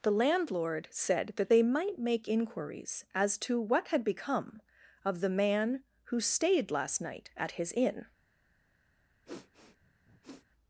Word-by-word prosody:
The 215 - +3
landlord 210 - +1
said 190 +3 0
that 200 +1 -1
they 230 0 +9
might 300 - +1
make 235 -2 -1
inquiries 220 -9 -3
as 200 +1 +2
to 245 +2 -1
what 250 - +1
had 305 -8 +1
become 220 +2 -3 0.4
of 195 -2 -2
the 195 - +2
man 210 +7 +1 0.2
who 240 - -2
stayed 330 - +3
last - - 0
night - - -9
at - - -4
his 170 -1 -4
inn. 250 +2 0
225 Hz, 130 wpm, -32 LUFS, 200-255 Hz, 0.4 s, they